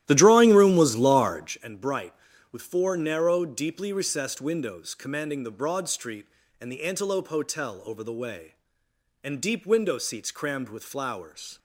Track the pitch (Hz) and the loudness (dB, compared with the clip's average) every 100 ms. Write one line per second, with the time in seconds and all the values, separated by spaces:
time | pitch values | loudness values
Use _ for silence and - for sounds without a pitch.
0 | - 139 202 233 233 202 196 180 151 110 | 4 6 8 10 10 10 8 6 4 4
1 | 131 135 110 80 76 - 117 101 131 135 | 4 6 4 -2 -10 -14 -14 -10 -6 -6
2 | 90 _ _ _ _ 120 - 180 190 180 | -10 _ _ _ _ -18 -6 -4 -2 -2
3 | 156 156 170 175 170 120 156 160 202 196 | -2 0 2 0 -2 -4 -6 -6 -8 -4
4 | 175 151 135 - 139 165 120 87 78 - | -4 -4 -6 -6 -6 -4 -6 -10 -16 -14
5 | 135 147 151 143 117 104 147 185 175 - | -10 -8 -6 -8 -8 -6 -4 -4 -6 -8
6 | 123 104 - _ _ _ 120 127 160 190 | -8 -12 -16 _ _ _ -14 -8 -8 -6
7 | 196 190 - 156 143 156 131 95 107 110 | -4 -4 -4 -6 -6 -8 -8 -10 -14 -12
8 | 110 117 123 92 80 _ _ _ _ _ | -10 -8 -10 -10 -18 _ _ _ _ _
9 | _ _ 139 139 185 226 180 226 190 123 | _ _ -10 -6 -4 -6 0 0 0 -4
10 | - 113 - - 147 139 120 107 - 143 | -6 -10 -12 -8 -6 -6 -8 -14 -12 -8
11 | 131 104 80 78 - - | -8 -8 -14 -18 -20 -18